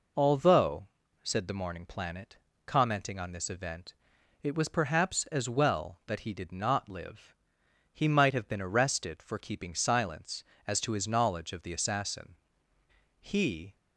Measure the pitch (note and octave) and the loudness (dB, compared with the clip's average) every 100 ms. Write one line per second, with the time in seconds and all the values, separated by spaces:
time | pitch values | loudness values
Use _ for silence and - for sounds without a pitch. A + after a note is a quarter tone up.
0 | _ - C#3+ C#3+ F3 E3+ E2 D2 G2 _ | _ 2 4 6 8 6 6 -2 -10 _
1 | _ _ - - F2 G2 F2+ E2+ F2+ - | _ _ -2 -2 -2 -6 -6 -8 -10 -8
2 | F2 F2 A2 - _ _ - C#3+ A#2+ G2+ | -6 -8 -14 -20 _ _ 0 2 2 0
3 | - G2 F2+ F2 - F2+ F2+ E2 - _ | -6 -8 -8 -8 -8 -6 -8 -8 -12 _
4 | _ _ _ _ D3 C#3+ D#3 - C#3 D#3+ | _ _ _ _ -4 -2 -2 0 0 0
5 | F#3 - - D3 B2 A#2+ D3 E2+ E2+ - | 0 -2 -2 -4 0 2 2 2 -4 -14
6 | - G#2+ A2 F#2+ F2+ F#2 A2 C3+ - F2+ | -8 -6 -4 -6 -8 -4 0 0 -2 -10
7 | E2 - - _ _ _ _ _ _ - | -10 -14 -20 _ _ _ _ _ _ -2
8 | D#3 D3 C#3 C3 - G#2+ F#2 A2 C3+ - | 2 6 6 4 -2 -6 2 4 4 2
9 | F#2 D#2+ - G#2+ - G#2 F2 D#2+ - A#2+ | -4 -10 -8 -8 -6 -8 -6 -2 2 2
10 | G2 D#2+ - - - _ - G#2 - G#2+ | 0 -6 -12 -14 -14 _ -4 -2 -2 -2
11 | F#2+ A#2 A#2 E2+ D#2+ F2+ F2 E2 - G2+ | 0 2 2 0 -8 -10 -8 -4 -2 -2
12 | G2+ - - F2 _ _ _ _ _ _ | -4 -8 -14 -20 _ _ _ _ _ _
13 | _ _ - G3+ E3 D#2+ F#2 _ _ | _ _ -2 2 2 -2 -12 _ _